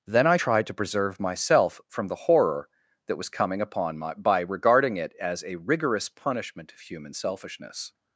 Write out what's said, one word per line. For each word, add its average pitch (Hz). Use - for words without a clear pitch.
"Then 117
I 170
tried 113
to 98
preserve 98
myself 92
from 101
the -
horror 90
that 90
was 87
coming 95
upon 87
my, 78
by 98
regarding 113
it 80
as 87
a 90
rigorous 113
punishment -
of -
human 76
selfishness. -